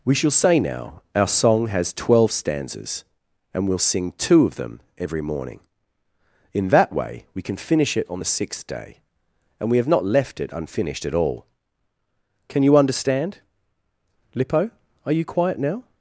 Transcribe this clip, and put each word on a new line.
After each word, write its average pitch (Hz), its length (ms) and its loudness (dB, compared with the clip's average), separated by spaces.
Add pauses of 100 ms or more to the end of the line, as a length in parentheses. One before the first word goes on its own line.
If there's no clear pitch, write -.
We 131 120 2
shall 151 160 2
say 175 280 4
now 64 440 -6 (100)
our 101 140 4
song 113 400 2
has 92 260 -4
twelve 113 380 4
stanzas 65 720 -8 (500)
and 95 140 -2
we'll 95 100 0
sing 90 400 -2
two 165 280 4
of 85 100 -4
them 60 260 -10 (160)
every 80 240 -6
morning; 69 380 -8 (960)
in 98 160 -2
that 147 240 4
way 58 400 -8
we 92 80 -6
can 98 160 -8
finish 156 400 0
it 110 100 -2
on 92 140 -8
the 92 60 -8
sixth - 420 -6
day 57 320 -14 (600)
and 113 120 -2
we 120 60 4
have 120 100 2
not 151 180 2
left 127 340 0
it 71 140 -8
unfinished 80 520 -6
at 71 100 -4
all. 71 320 -2 (1000)
Can - 140 -2
you 143 160 6
understand, 139 600 0 (960)
Lippo? 156 340 0 (360)
Are 135 60 -4
you 160 140 0
quiet 175 320 -2
now?" 165 260 -4 (180)